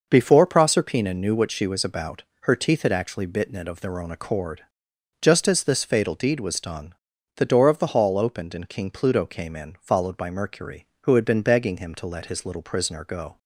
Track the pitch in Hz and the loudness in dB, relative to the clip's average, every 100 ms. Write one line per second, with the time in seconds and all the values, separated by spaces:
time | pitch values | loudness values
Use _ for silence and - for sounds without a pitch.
0 | _ 131 - 147 175 170 156 - - 131 | _ 4 8 6 8 4 4 2 0 -2
1 | 98 90 98 110 107 - 98 95 95 87 | -2 -2 -2 0 0 -2 -4 -2 -6 -6
2 | 80 85 _ _ - 127 - 156 - 92 | -8 -10 _ _ 0 0 2 0 0 -2
3 | 92 - 92 101 101 95 85 85 98 90 | -4 -6 -4 -4 -4 -6 -10 -8 -8 -8
4 | 85 82 - 107 87 78 _ _ _ _ | -8 -10 -4 -4 -4 -10 _ _ _ _
5 | _ _ 156 170 - 180 - 135 - 113 | _ _ 4 4 2 0 0 -2 0 0
6 | 98 80 127 151 95 - 92 80 76 _ | 0 -2 -2 -2 -4 -6 -8 -10 -12 _
7 | _ _ _ - 120 123 139 156 165 123 | _ _ _ -6 2 6 6 4 0 2
8 | 104 95 117 - 85 85 - - 95 - | 2 2 -2 -4 -10 -10 -10 -8 -8 -2
9 | 131 120 82 - 82 80 76 90 - 98 | 0 0 -2 -8 -10 -10 -14 -18 0 0
10 | 92 90 90 92 101 - 78 69 _ _ | 0 -6 -8 -6 -8 -8 -14 -14 _ _
11 | - 123 113 110 104 120 117 90 87 85 | 2 4 4 0 2 2 2 -6 -10 -10
12 | 92 85 - 90 92 87 - 95 90 80 | -10 -10 -10 -10 -8 -12 -6 -6 -4 -8
13 | 76 90 78 _ | -10 -10 -10 _